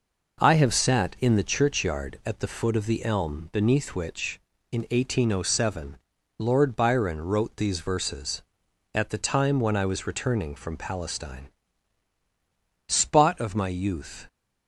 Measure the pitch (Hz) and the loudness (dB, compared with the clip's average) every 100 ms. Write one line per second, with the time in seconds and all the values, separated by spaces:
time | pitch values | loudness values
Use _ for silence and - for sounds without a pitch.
0 | _ _ _ - 135 160 131 - - 127 | _ _ _ 2 4 6 4 4 2 2
1 | 90 - 127 107 92 - 143 - 90 71 | 0 0 4 4 2 2 2 2 -2 -2
2 | 69 - 113 107 101 - 117 113 104 113 | -6 -8 -8 -6 -8 -2 0 0 0 -2
3 | 117 107 80 76 82 107 107 139 - 92 | 0 0 -2 -6 -4 2 4 4 0 -6
4 | 82 - - - _ _ _ 117 - 123 | -6 -6 -8 -8 _ _ _ -6 -2 -2
5 | 131 - 117 95 90 - 113 87 71 - | 0 0 2 0 0 0 0 -2 -12 -16
6 | _ _ _ - 110 131 143 113 117 127 | _ _ _ -6 0 2 2 2 2 2
7 | 95 78 85 104 113 - 104 87 95 92 | 0 -2 0 0 0 -2 -2 -2 -2 -4
8 | - 69 73 - _ _ _ _ _ 110 | -4 -6 -8 -10 _ _ _ _ _ -4
9 | 107 107 - 139 139 139 110 104 98 95 | -2 -4 -2 0 2 2 2 2 0 -2
10 | - - 131 117 78 71 - 80 - 95 | -4 -4 -2 -2 -2 -8 -8 -8 -6 -6
11 | 85 - 71 65 67 _ _ _ _ _ | -6 -8 -10 -12 -16 _ _ _ _ _
12 | _ _ _ _ _ _ _ _ - - | _ _ _ _ _ _ _ _ -4 -2
13 | - 151 156 - 113 104 95 90 98 85 | 4 4 4 2 -4 -2 -2 -2 -2 -4
14 | - - - _ _ _ | -8 -16 -20 _ _ _